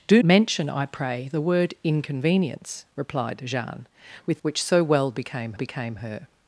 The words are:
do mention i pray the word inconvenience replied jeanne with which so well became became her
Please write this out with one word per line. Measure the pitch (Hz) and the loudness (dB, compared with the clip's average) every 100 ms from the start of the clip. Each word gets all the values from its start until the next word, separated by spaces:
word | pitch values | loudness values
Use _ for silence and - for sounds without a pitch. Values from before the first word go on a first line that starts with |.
| - | 6
do | 220 | 6
mention | 170 190 226 - 143 | 8 6 6 -2 -2
i | 139 143 | -4 -4
pray | - 131 123 135 | -4 -4 -4 -4
the | 156 | -2
word | 156 175 175 - | 2 2 2 -2
inconvenience | 165 151 143 139 151 190 165 - - - - | -2 0 -2 -2 2 2 0 -4 -12 -16 -14
replied | - 143 143 117 127 | -10 -6 -4 -4 -6
jeanne | 127 123 113 - 123 _ - - | -6 -6 -6 -12 -16 _ -20 -12
with | - 156 | -6 -2
which | 156 - | -2 -4
so | - 175 | 2 2
well | 160 147 135 | 4 2 2
became | 120 120 131 113 | -4 -8 -8 -8
became | 101 131 143 117 107 | -8 -8 -8 -8 -8
her | 110 107 156 _ | -10 -10 -14 _